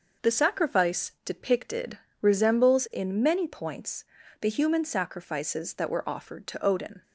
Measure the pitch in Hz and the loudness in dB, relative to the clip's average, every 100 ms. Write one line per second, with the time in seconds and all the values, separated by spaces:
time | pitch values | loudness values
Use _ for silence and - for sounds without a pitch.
0 | _ _ 226 - 339 - 320 190 175 175 | _ _ 0 2 0 2 2 4 2 0
1 | - _ - - - 240 - 95 - - | -8 _ -10 -8 0 0 0 -6 -6 -10
2 | _ _ 208 196 220 233 254 262 - - | _ _ 2 4 2 6 4 4 0 -4
3 | 190 202 269 359 330 - 160 135 - - | -2 0 2 2 -2 -6 -8 -6 -10 -12
4 | - - - _ 214 214 311 330 302 196 | -16 -20 -20 _ -2 2 2 2 0 -2
5 | 175 - - 147 156 - 170 - 170 170 | -4 -8 -6 -6 -4 -6 -6 -4 -2 -2
6 | - 139 - 165 - - 202 185 - 175 | -4 -8 -10 -14 -10 -2 0 0 -4 -14
7 | _ | _